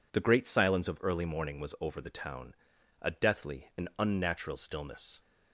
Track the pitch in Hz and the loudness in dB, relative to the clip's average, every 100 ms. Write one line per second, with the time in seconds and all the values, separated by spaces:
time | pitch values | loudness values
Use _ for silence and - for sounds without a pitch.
0 | _ 104 117 123 - - 95 95 90 80 | _ 0 6 4 6 4 6 4 0 -2
1 | 95 85 85 78 76 71 73 - 78 76 | -2 0 0 -2 -4 -4 -8 -4 -4 -4
2 | 69 - 76 65 - - _ _ _ _ | -10 -8 -8 -8 -12 -18 _ _ _ _
3 | - 80 107 104 73 69 - - 87 - | -6 2 2 2 -6 -10 -10 -8 -8 0
4 | 107 98 87 85 - 71 - 76 73 - | 0 2 0 -2 -6 -4 -4 -4 -8 -8
5 | - - _ _ _ | -8 -8 _ _ _